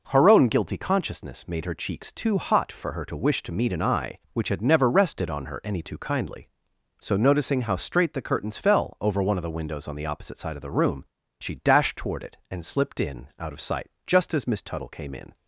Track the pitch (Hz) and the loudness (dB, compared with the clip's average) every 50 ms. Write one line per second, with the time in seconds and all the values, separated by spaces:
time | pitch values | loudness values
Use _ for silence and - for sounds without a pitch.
0 | _ - - 135 147 190 226 190 131 113 - - 98 - 101 - - - 190 196 | _ 4 4 6 8 8 8 8 8 6 4 2 0 0 -4 -6 0 0 0 0
1 | - - 87 - - 76 60 - - - 87 82 78 90 82 - - - 85 - | 0 -2 -8 -6 -8 -10 -12 -10 -8 -4 -4 -4 -2 -4 -6 -4 -4 -6 -6 -6
2 | - - _ - - 226 208 185 - - 220 170 - - - - - 78 76 85 | -8 -12 _ -4 -2 0 0 0 2 2 2 2 2 -2 -10 -8 -6 -6 -4 -4
3 | 76 - 73 73 90 147 139 - - - 85 95 120 113 92 80 92 123 120 80 | -6 -6 -6 0 0 0 0 0 -4 -4 -2 0 0 0 0 0 0 0 0 -2
4 | 64 55 - _ _ _ _ 113 107 - 101 87 104 131 160 147 139 123 131 185 | -4 -6 -12 _ _ _ _ -4 -2 -2 -2 0 4 4 4 6 4 4 4 4
5 | 202 165 - - 95 80 78 71 67 - 71 - - 104 104 87 78 - 80 - | 2 2 0 -4 -4 -2 -2 -4 -4 -6 -8 -8 -4 -4 -4 -4 -4 -6 -8 -8
6 | - - 143 135 101 73 - 57 58 _ _ _ _ _ _ _ _ _ _ _ | -4 -4 -2 -2 -2 -4 -8 -12 -16 _ _ _ _ _ _ _ _ _ _ _
7 | - - 104 98 113 135 143 147 139 - 139 127 117 107 95 92 - - - 175 | -2 0 2 4 6 6 6 4 2 0 0 -2 0 -2 -2 -2 -4 -2 0 0
8 | 180 156 - 143 - - 139 - - 107 - - - 202 208 143 - - - _ | 0 0 -2 -8 -4 -2 -4 -2 -2 -6 -8 0 2 4 4 4 2 -2 -6 _
9 | - 107 92 101 95 98 101 92 80 82 80 82 80 76 78 73 - 78 73 73 | 0 0 2 2 2 2 2 0 0 -2 -4 -4 -4 -4 -4 -6 -6 -8 -6 -4
10 | 76 76 76 _ - - - - - 82 76 71 69 69 80 135 165 135 73 67 | -4 -4 -4 _ -8 -12 -10 -6 -6 -6 -6 -6 -8 -4 0 0 0 0 0 -4
11 | - _ _ _ _ _ _ _ - - - - _ 135 131 143 143 - - - | -10 _ _ _ _ _ _ _ -10 -8 -8 -2 _ 4 6 6 4 2 -6 -4
12 | - 107 85 - - - - _ _ _ 95 87 80 - - 135 139 - - - | -6 -4 -4 -4 -6 -12 -16 _ _ _ -8 -6 -6 -2 0 0 -2 0 0 -4
13 | 104 73 67 58 60 - _ - 82 80 71 69 - - - 65 - _ _ _ | -4 -2 -4 -10 -14 -16 _ -8 -8 -8 -6 -6 -4 -4 -4 -4 -6 _ _ _
14 | _ - 175 185 175 - 170 151 - 127 110 - - - - - 135 - - - | _ 2 2 2 2 2 -4 -2 0 0 -2 -2 -4 -8 -8 -8 -8 -8 -10 -10
15 | 73 69 67 60 50 - - _ _ | -10 -8 -8 -10 -12 -16 -20 _ _